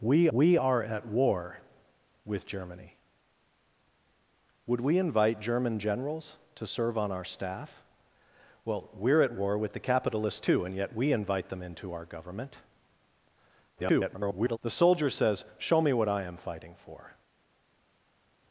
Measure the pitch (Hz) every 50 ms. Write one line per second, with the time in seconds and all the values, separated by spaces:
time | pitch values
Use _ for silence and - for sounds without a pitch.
0 | 113 117 139 165 175 156 110 123 151 175 175 160 131 131 127 120 110 113 110 104
1 | 107 117 104 120 135 123 101 90 87 87 - - - - _ _ _ _ _ _
2 | _ _ _ _ _ 104 104 92 - - - 98 92 90 87 90 92 87 _ _
3 | _ _ _ _ _ _ _ _ _ _ _ _ _ _ _ _ _ _ _ _
4 | _ _ _ _ _ _ _ _ _ _ _ _ _ - 120 117 120 143 170 185
5 | 190 165 110 107 107 110 113 107 104 117 117 123 127 120 113 107 98 107 101 117
6 | 131 147 156 160 156 - - - _ _ _ - 113 - - - 117 120 110 113
7 | 107 98 95 92 90 - - - 98 92 92 107 139 - - - _ _ _ _
8 | _ _ _ _ _ _ _ _ - - - _ _ 113 107 98 - - - 107
9 | 101 127 143 160 147 123 120 95 98 98 101 104 107 101 - 113 - - 123 131
10 | - 123 - 107 107 104 - - - - 160 113 90 90 95 95 98 - 120 110
11 | 131 147 135 110 104 101 98 98 90 - 95 92 90 87 85 - - 92 87 82
12 | 85 82 - 80 82 87 92 104 131 143 - - _ _ _ _ _ _ _ _
13 | _ _ _ _ _ _ _ _ _ _ _ _ _ _ _ - 104 92 165 127
14 | 98 95 - 98 104 101 95 90 113 127 117 - - 117 - - 175 175 180 147
15 | 151 135 - - 127 110 104 95 - - - - - - 170 160 160 151 131 120
16 | 110 104 101 101 95 90 87 87 - 92 85 82 - 85 90 - - - 78 73
17 | - - - _ _ _ _ _ _ _ _ _ _ _ _ _ _ _ _ _
18 | _ _ _ _ _ _ _ _ _ _